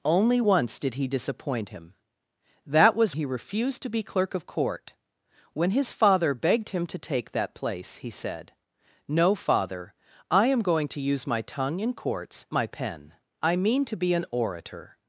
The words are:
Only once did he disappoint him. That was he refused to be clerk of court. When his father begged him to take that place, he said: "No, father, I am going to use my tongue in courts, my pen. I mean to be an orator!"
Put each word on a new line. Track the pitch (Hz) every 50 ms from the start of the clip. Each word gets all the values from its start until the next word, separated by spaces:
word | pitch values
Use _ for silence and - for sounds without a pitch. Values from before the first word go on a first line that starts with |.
| _
Only | 151 165 185 214 240 247 247
once | 233 208 196 165 123 110 - -
did | - 131 113
he | 131 139
disappoint | 127 131 127 - - 127 - - 143 127 117 104 -
him. | 98 85 85 87 95 _ _ _ _ _ _ _ _ _ _ _ _ _ _
That | 143 139 156 175 226 -
was | 220 226 190 -
he | 151 151
refused | 131 131 120 - - - 214 233 269 262 - -
to | 240
be | 208 226 208
clerk | - - 190 190 185 -
of | 180 -
court. | - - 165 139 110 90 - _ - _ _ _ _ _ _ _ _ _ _ _ _ _
When | 147 170 185
his | 196 262 269 -
father | - - 233 202 190 180 165 147 135
begged | 117 - 160 214 240 214 -
him | - 175 170
to | - - 160
take | - - 156 123 113 -
that | - 120 104 - _
place, | - - 120 101 90 92 - -
he | - - 120
said: | - - - 104 85 82 82 - _ _ _ _ _ _ _ _ _ _ _
"No, | - 147 165 170 185 208
father, | - - - 131 107 98 92 92 90 90 98 _ _ _ _ - - _ _
I | 165 185 226
am | 262 277 240
going | 196 185 165 160 151 139
to | - 147
use | 135 139 139 131 -
my | 139 123 113
tongue | 110 - - - 131 135 160 185
in | 214 247 247
courts, | - - 143 110 90 87 _ - - - _
my | 147 139 117
pen. | 110 - - 135 107 85 76 73 76 - _ _ _ _ _
I | - 165 175
mean | 180 185 214 247 277 277
to | - 220
be | 165 180 180 175
an | 170 175 -
orator!" | - 123 117 101 90 85 - - - 85 78 - - _ _